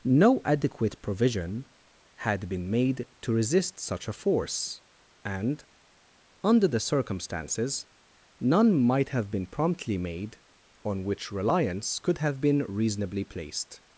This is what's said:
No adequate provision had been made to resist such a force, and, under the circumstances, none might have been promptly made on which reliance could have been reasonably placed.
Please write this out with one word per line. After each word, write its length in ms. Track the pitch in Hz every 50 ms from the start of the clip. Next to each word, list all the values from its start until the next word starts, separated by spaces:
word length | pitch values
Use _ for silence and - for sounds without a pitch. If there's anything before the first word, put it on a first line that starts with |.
| -
No 380 | 131 127 143 185 240 269 - -
adequate 580 | - 151 147 139 131 - - 117 104 - _
provision 640 | - - 98 95 117 127 117 98 85 87 101 120 135 _ _ _ _ _ _ _ _ _ _
had 340 | - - 113 104 95 95 87
been 220 | 95 90 87 92
made 340 | 104 120 127 131 131 131 120 _ _ _
to 120 | - - 113
resist 460 | 113 113 110 151 190 180 - - -
such 280 | - - 98 87 -
a 60 | - 104
force, 680 | - - 202 180 113 85 - - - - - - - _ _ _ _ _ _ _ _ _
and, 400 | 101 98 95 101 123 151 151 - _ _ _ _ _ _ _ _ _ _ _ _ _ _ _ -
under 240 | 202 233 233 202
the 120 | 165 120 110
circumstances, 1040 | - - 151 139 120 - 95 92 - - 92 82 78 73 - - 113 135 139 - - _ _ _ _ _ _ _ _ _ _ _
none 340 | 120 123 151 196 233 226 196
might 360 | 143 120 120 127 139 135 -
have 200 | - 123 104 101
been 160 | 104 98 92
promptly 520 | - - - 151 175 175 - - - 104
made 400 | 92 90 87 82 85 101 110 - - _ _ _ _ _ _ _ _ _
on 200 | 107 98 95 92
which 280 | 98 98 - - -
reliance 680 | 104 98 95 113 156 185 147 98 87 98 - - - -
could 180 | - 180 175
have 240 | - 156 151 139 135
been 240 | 139 147 143 143 135
reasonably 600 | - 98 104 110 113 104 104 104 92 98 98 98
placed. 560 | - - 92 78 73 - - - _ - - _ _ _